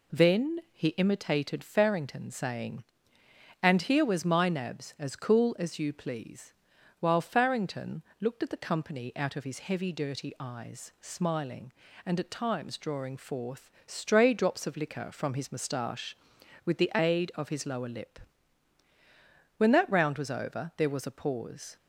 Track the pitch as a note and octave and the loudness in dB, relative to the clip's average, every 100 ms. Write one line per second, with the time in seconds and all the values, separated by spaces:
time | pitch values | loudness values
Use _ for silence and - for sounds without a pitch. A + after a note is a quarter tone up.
0 | _ C#3+ E3+ G3 C#4+ E4+ _ _ D#3 - | _ 6 6 6 2 -4 _ _ -2 2
1 | F#3+ G3+ - D3 C#3 D3 - - G#3+ G3 | 2 2 0 0 0 -8 -2 4 4 2
2 | C#3 - A#2+ - C3+ A#2+ A2+ B2 - _ | -4 -10 -12 -6 -6 -4 -6 -8 -14 _
3 | _ _ _ - - - F3+ F#3 - C#4 | _ _ _ -20 -20 2 4 4 4 2
4 | C#4+ F3+ E3 E3+ F3+ D#3 A#2 - - - | 4 2 4 4 4 0 -4 -8 -14 -8
5 | C#3+ - - A3 A#3+ - E3+ - D3 C#3+ | -8 -6 4 6 4 0 -6 -2 -4 -4
6 | C#3+ A#2 - - - _ _ _ - _ | -6 -6 -10 -16 -20 _ _ _ -20 _
7 | E3+ E3+ - A#3+ B3+ B3+ F3+ - B2 D3 | 2 2 4 2 4 2 -2 -4 -8 -8
8 | - _ A3 - D4+ - - E3 - C#3 | -12 _ -4 -2 -6 -6 -2 -2 -2 -8
9 | B2 - C#3 D3+ C3+ B2+ - F#3+ F#3 D#3 | -8 -4 -4 -4 -8 -10 -4 -4 -2 -4
10 | C#3+ C#3 C#3+ - B2+ A#2+ A#2 A#2 - _ | -6 -6 -10 -10 -10 -10 -12 -14 -18 _
11 | - - F3 D#3+ C3+ A#2 B2+ _ - - | -16 -2 0 0 -4 -10 -16 _ -20 -12
12 | - F3+ - - A#3 F#3 C3 - D#3 C#3+ | -4 -2 -4 -6 -4 -4 -6 -10 -6 -6
13 | C3 C3+ - C#3 A#2+ C3+ - _ - - | -6 -10 -8 -6 -6 -10 -18 _ -16 -12
14 | - G#3+ B3 A3 F#3 - - D3+ D3+ - | 4 6 6 6 0 0 -8 -6 -6 -6
15 | A2+ - D3 B2+ C#3 C3 - C3+ A#2 B2 | -10 -4 -4 -2 -6 -8 -4 -2 -2 -6
16 | - - _ _ - - - E3 F3+ E3 | -12 -14 _ _ -20 -6 -4 2 2 4
17 | E3 E3+ F3 - C#3+ D3 D3 B2+ B2 A#2 | 2 2 -2 -4 -4 -4 -4 -4 -6 -8
18 | - - - _ _ _ _ _ _ _ | -12 -18 -20 _ _ _ _ _ _ _
19 | _ - _ _ _ _ A3 D4 F#4+ F#3+ | _ -20 _ _ _ _ 6 6 6 4
20 | D3+ C#3+ C#3 A#2+ A2+ - D#3+ - D3+ C#3 | 4 0 -4 -4 -4 -6 -8 0 0 0
21 | C#3 - D3+ B2 A2 C#3+ - - | -6 -4 -4 -4 -6 -12 -16 -18